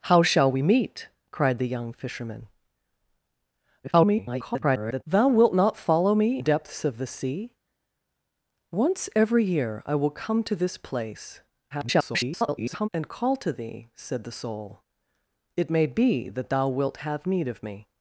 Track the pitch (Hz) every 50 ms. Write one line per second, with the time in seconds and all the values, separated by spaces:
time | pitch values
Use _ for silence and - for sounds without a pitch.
0 | - - 180 170 165 - - 165 139 135 131 135 139 165 226 262 202 - _ -
1 | - - _ _ _ _ - - 151 131 127 110 127 120 127 120 120 117 117 _
2 | - 120 - - 123 113 107 110 110 - _ _ _ _ _ _ _ _ _ _
3 | _ _ _ _ _ _ _ _ _ _ _ _ _ _ _ _ - 170 - 170
4 | - 208 208 220 - 127 123 127 123 - 233 - - 147 131 107 107 110 123 131
5 | - 156 170 202 240 277 254 220 226 - - 185 190 220 - - - - 160 165
6 | 180 196 214 214 214 226 262 262 - 156 147 151 - - - - - 147 117 113
7 | 131 - - - - 131 135 180 220 240 _ _ _ _ _ _ _ _ _ _
8 | _ _ _ _ _ _ _ _ _ _ _ _ _ _ - 185 247 339 381 -
9 | - - - 220 220 214 233 233 220 190 180 151 123 113 107 - - - 147 147
10 | 143 147 - - - - 220 226 214 - 214 160 180 175 - - - - 139 123
11 | 113 110 104 - - - - - _ _ _ _ _ _ 143 147 143 120 - 165
12 | - - 120 - 120 127 - - 233 - - - 110 123 - - 214 - - 165
13 | 151 - - - 240 254 269 262 - 175 127 - 117 113 - 113 117 _ _ -
14 | - - 139 120 107 117 - - - 117 110 104 107 98 104 _ _ _ _ _
15 | _ _ _ _ _ _ _ _ _ _ _ - 120 123 160 160 160 143 131 226
16 | 247 262 170 123 - 98 101 123 123 - 135 135 135 135 127 131 139 127 - -
17 | 143 151 151 147 - 180 190 185 156 123 110 - - 107 101 101 107 _ _ _